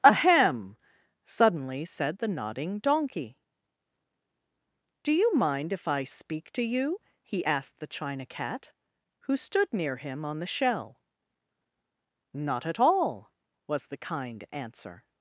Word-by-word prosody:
"Ahem!" 120 - +8 0.5
suddenly 150 - +3
said 160 0 -3
the 225 - -1
Nodding 155 - -4
Donkey. 255 - 0 1.7
"Do 300 - +1
you 410 +9 +5
mind 155 - +2
if 180 -3 -7
I 140 -3 +1
speak 155 +3 -9
to 250 - -1
you?" 260 - 0 0.2
he 190 -4 -4
asked 145 -2 -1
the 155 - -8
China 140 -4 -6
Cat, 255 - -7 0.5
who 275 0 0
stood 400 +3 +1
near 155 - -1
him 140 +2 -8
on 150 +1 -5
the 175 - -5
shell. 250 -2 0 1.3
"Not 140 -3 -3
at 165 +6 -4
all," 345 +9 +4 0.4
was 150 -3 -3
the 140 - -10
kind 120 -8 -7
answer. 135 -6 -11
155 Hz, 130 wpm, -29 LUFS, -, 1.7 s, Ahem